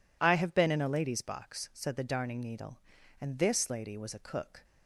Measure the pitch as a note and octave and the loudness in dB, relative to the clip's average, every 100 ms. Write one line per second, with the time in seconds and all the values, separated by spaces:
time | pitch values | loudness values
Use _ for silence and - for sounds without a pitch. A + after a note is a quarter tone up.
0 | _ _ E3 F3 F3+ F#3 E3 D#3 C#3 D3 | _ _ 4 6 4 4 4 4 2 0
1 | C#3+ A#2 - F#2+ - - - - D3+ C3 | 0 -4 -6 -10 -10 -12 -12 -6 -4 -4
2 | B2+ C3 B2 A#2+ A#2+ A2+ G#2+ - _ - | -2 -2 -2 -4 -6 -8 -10 -14 _ -20
3 | - - C#3+ C3 F#3+ A#3+ - A#2 A2 G#2 | -20 -10 -8 2 2 2 -2 -4 -6 -8
4 | A2 G#2+ - C3 - - _ _ | -8 -10 -6 -6 -6 -14 _ _